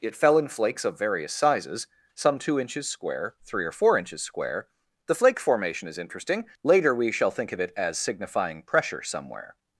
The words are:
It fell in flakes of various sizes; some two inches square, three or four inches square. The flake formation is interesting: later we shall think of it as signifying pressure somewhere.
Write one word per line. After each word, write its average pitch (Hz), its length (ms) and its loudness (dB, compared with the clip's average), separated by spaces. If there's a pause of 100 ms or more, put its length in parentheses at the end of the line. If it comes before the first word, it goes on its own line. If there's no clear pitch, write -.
It 110 140 -6
fell 156 220 6
in 151 100 2
flakes 113 360 -2
of 98 140 -4
various 95 360 -2
sizes; 113 540 0 (280)
some 143 240 2
two 147 200 0
inches 131 300 -6
square, 80 540 -6
three 98 200 -4
or 82 80 -2
four 214 240 4
inches 87 260 -6
square. 73 460 -6 (380)
The 170 80 2
flake 247 240 4
formation 95 500 0
is 78 100 -10
interesting: 165 480 -6 (180)
later 156 300 6
we 120 180 2
shall 107 180 2
think 113 220 -6
of 95 80 -8
it 92 160 -2
as 87 220 -2
signifying 92 640 -4
pressure - 380 0
somewhere. 62 540 -10 (240)